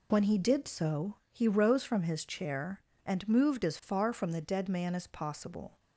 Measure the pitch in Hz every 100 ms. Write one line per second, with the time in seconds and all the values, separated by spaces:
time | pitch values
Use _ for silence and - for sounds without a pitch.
0 | _ 208 202 208 180 285 - - 156 151
1 | 190 - _ - 226 202 214 269 - 220
2 | 165 160 - - 147 139 165 196 _ _
3 | - 185 196 233 294 262 170 - - 190
4 | 220 240 175 165 156 190 196 180 175 180
5 | - - 151 147 - - 69 _ _